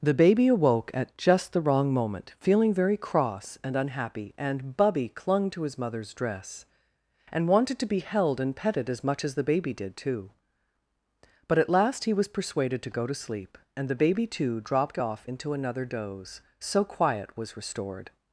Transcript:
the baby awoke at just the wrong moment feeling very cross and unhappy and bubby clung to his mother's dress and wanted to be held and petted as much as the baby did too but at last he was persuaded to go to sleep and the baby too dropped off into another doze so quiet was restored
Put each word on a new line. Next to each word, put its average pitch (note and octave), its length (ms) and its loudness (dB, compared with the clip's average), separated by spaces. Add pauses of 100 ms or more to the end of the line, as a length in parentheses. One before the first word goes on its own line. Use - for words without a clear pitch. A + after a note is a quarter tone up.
the D3 100 4
baby G3+ 340 6
awoke D3 460 4
at - 240 -4
just - 360 4
the F3 80 2
wrong C#3 320 4
moment G#2+ 460 -2
feeling G#3+ 340 4
very F#3 240 0
cross A#2 640 -2
and C3 120 -4
unhappy B2 640 -4
and C3+ 380 -6
bubby E3 340 2
clung G3 420 -2
to F3+ 100 -8
his D3 160 -6
mother's A#2 360 -6
dress G#2 520 -6 (640)
and E3 160 0
wanted A#3+ 320 4
to B3 60 -2
be G3+ 140 0
held E3 400 0
and C3+ 160 -2
petted D3 340 -2
as B2 140 -4
much C#3 200 -2
as C#3 120 -4
the C#3+ 80 -2
baby D3 300 0
did G2 220 -8
too A2 360 -6 (1200)
but D#3+ 80 4
at - 100 2
last G3+ 360 2
he A3 80 2
was G3+ 160 0
persuaded C3 520 -2
to - 80 -10
go A#2 160 -4
to C3 80 -6
sleep G#2+ 440 -8 (180)
and C3+ 140 -4
the C#3 40 -2
baby F3 320 2
too A#2+ 360 -2
dropped C3+ 360 0
off A2+ 280 -4
into C#3+ 320 -8
another C3 320 -4
doze G2+ 560 -10 (160)
so - 260 0
quiet C3 540 -2
was A2+ 180 -10
restored G2 540 -8 (220)